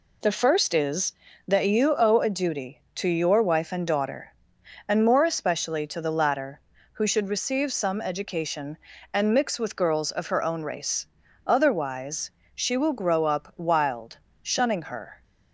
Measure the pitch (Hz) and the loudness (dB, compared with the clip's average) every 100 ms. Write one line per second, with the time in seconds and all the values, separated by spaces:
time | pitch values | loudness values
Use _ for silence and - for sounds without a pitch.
0 | _ _ 214 - 247 370 - 165 143 160 | _ _ -2 2 4 4 2 0 0 -2
1 | - _ - - - 190 190 214 285 294 | -6 _ -20 -20 0 0 2 2 2 4
2 | 220 220 220 190 180 147 127 - _ - | 4 4 2 0 -2 -2 -8 -14 _ -4
3 | 180 170 175 214 202 160 165 180 170 151 | -2 2 4 4 4 0 0 -4 -2 -2
4 | 135 127 - _ _ _ - - - 208 | -2 -8 -16 _ _ _ -20 -16 -2 2
5 | 226 262 330 - 190 170 - 160 151 170 | 4 4 4 0 -2 -2 -2 -4 -4 -4
6 | 160 160 151 139 135 143 _ _ _ - | -2 2 2 0 -6 -14 _ _ _ -4
7 | 214 220 196 196 - 269 285 - 196 196 | 0 0 -2 -6 -2 -2 -2 -2 -2 -2
8 | 185 180 202 170 156 151 143 156 - - | -4 -6 -6 -6 -6 -6 -10 -12 -16 -20
9 | - 196 214 233 294 - 220 - 175 156 | -6 0 2 2 0 -4 -6 0 2 2
10 | 151 - 170 175 160 165 151 127 - - | -2 -6 -2 -2 -2 -4 -6 -6 -6 -6
11 | - _ _ _ - 247 294 185 139 131 | -8 _ _ _ 0 4 4 2 -2 -4
12 | 135 156 - _ _ - - 254 311 247 | -8 -8 -10 _ _ -8 -2 0 0 0
13 | 175 160 156 147 - - 170 160 143 120 | 2 4 4 0 -4 -6 2 4 2 0
14 | 113 - _ _ - - 247 190 151 120 | -10 -20 _ _ -6 0 0 0 -4 -10
15 | 98 - _ _ _ | -10 -18 _ _ _